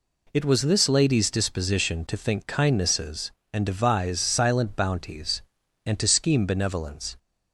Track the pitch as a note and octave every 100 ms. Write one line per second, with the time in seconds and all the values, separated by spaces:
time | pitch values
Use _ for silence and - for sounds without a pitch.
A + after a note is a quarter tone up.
0 | _ _ _ D3 C#3+ B2+ C#3 G3+ - C3+
1 | C#3 B2 G#2 A2+ - - F#2 G2 - E2
2 | D#2+ G#2 - G2+ - - D3 A#2 F2 -
3 | D2+ D2+ - _ _ G#2 G2 F#2+ A#2+ G#2+
4 | F2+ F2 - - A#2+ B2 A2+ - F#2+ F2+
5 | - D#2 D#2 - - _ _ _ - G#2
6 | A2 - E3+ C#3+ F#2+ F#2+ G2 F2+ D2+ D2+
7 | - - _ _ _